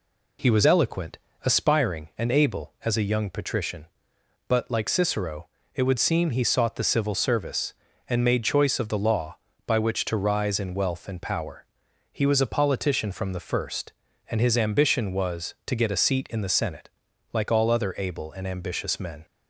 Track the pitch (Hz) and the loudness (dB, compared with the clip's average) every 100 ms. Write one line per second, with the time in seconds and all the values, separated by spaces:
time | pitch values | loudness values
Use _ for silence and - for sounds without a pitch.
0 | _ _ _ _ 127 107 117 180 135 - | _ _ _ _ 4 6 6 6 2 -2
1 | 82 - _ _ 127 - - 151 113 80 | -8 -12 _ _ 0 2 2 2 2 -2
2 | 78 - 120 139 143 92 73 _ 117 110 | -6 -4 0 2 2 0 -8 _ -2 -2
3 | 101 107 104 - - 107 - 80 78 _ | 0 0 -2 -4 -4 -4 -4 -8 -14 _
4 | _ _ _ _ _ 123 - 113 107 - | _ _ _ _ _ 0 2 -2 0 0
5 | 175 - 87 76 - _ _ - 131 131 | 0 0 -4 -6 -12 _ _ -2 0 2
6 | - 165 170 127 117 - 117 - 110 120 | 2 2 2 0 2 2 0 0 0 0
7 | 104 101 - 117 82 - - _ _ _ | 0 -2 0 0 -2 -6 -8 _ _ _
8 | _ 120 120 123 110 143 143 - 110 104 | _ 0 2 2 2 2 2 0 -2 0
9 | 107 101 80 - _ _ - 110 110 - | 2 0 -2 -12 _ _ -2 0 2 -2
10 | - 107 101 104 104 101 95 92 95 87 | -2 0 2 0 0 -2 -4 -2 -2 -2
11 | - 90 - 92 78 - _ _ _ _ | -8 -8 -4 -4 -4 -12 _ _ _ _
12 | _ - 139 139 135 - 147 135 147 135 | _ -2 2 2 0 2 0 2 0 0
13 | 104 - 98 90 - 113 73 - - _ | -4 -4 -4 -4 -2 -4 -2 -8 -10 _
14 | _ _ - 110 123 113 107 107 147 - | _ _ -6 0 2 2 2 2 2 0
15 | 104 95 92 87 - - - 117 110 101 | -2 0 -2 -2 -8 -12 -6 0 0 2
16 | - 131 - 113 95 - 101 78 - _ | 0 0 -2 -4 0 0 -2 -6 -18 _
17 | _ _ _ 113 107 113 113 117 101 95 | _ _ _ -4 2 2 4 2 0 -2
18 | 95 80 78 95 95 92 90 - 82 - | -4 -4 -8 -6 -4 -4 -4 -6 -4 -4
19 | 90 76 - _ | -6 -8 -16 _